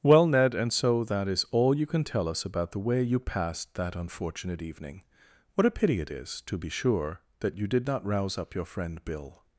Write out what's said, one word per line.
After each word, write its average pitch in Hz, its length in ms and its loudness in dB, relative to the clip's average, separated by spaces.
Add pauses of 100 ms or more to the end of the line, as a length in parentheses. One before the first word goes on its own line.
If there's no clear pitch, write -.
Well, 151 220 10
Ned, 131 300 4
and 113 180 0
so 120 300 2
that 101 240 -2
is 95 240 0
all 127 240 4
you 151 100 0
can 160 180 -2
tell 98 240 -2
us 82 160 -4
about 87 300 -4
the 104 80 -4
way 120 240 0
you 123 160 0
passed 85 540 -4
that 87 220 -4
unfortunate 87 680 -6
evening. 80 420 -10 (520)
What 202 100 4
a 233 60 4
pity 143 280 0
it 73 100 -6
is, 67 320 -10
to - 160 -6
be 85 120 -6
sure, 85 520 -2 (180)
that 95 180 -4
you 104 100 -4
did 123 180 0
not 135 200 -4
rouse 98 320 -2
up 87 160 -8
your 87 100 -4
friend 82 400 -8
Bill. 73 400 -10 (140)